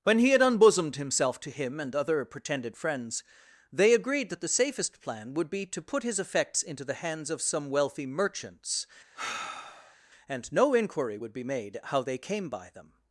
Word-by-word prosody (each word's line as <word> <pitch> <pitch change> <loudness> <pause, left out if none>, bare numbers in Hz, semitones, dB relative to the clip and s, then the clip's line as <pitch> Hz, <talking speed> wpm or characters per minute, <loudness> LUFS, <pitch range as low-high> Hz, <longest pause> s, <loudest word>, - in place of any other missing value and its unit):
When 215 +2 +6
he 245 +3 +7
had 265 -1 +8
unbosomed 215 - +7
himself 135 -3 +1
to 145 - -9
him 140 +1 -6
and 145 -3 -6
other 145 +2 +1
pretended 130 -6 -6
friends, 135 -9 -4 0.5
they 210 +6 +7
agreed 250 -1 +2
that 175 - -8
the 170 - -4
safest 205 - +1
plan 115 +4 -10
would 170 0 -1
be 195 +3 -5
to 180 -1 -7
put 280 - -3
his 235 -4 -1
effects 190 - +1
into 145 -4 -10
the 140 0 -6
hands 160 -3 -5
of 160 - -4
some 150 -4 0
wealthy 140 +1 0
merchants, 195 +9 -3 1.4
and - - -7
no 265 0 +5
inquiry 210 - 0
would 110 +1 -11
be 125 -1 -9
made 125 -6 -6
how 135 -2 0
they 130 0 -4
came 190 +6 -5
by 90 -8 -10
them. - - -22
155 Hz, 190 wpm, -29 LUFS, 135-200 Hz, 1.4 s, had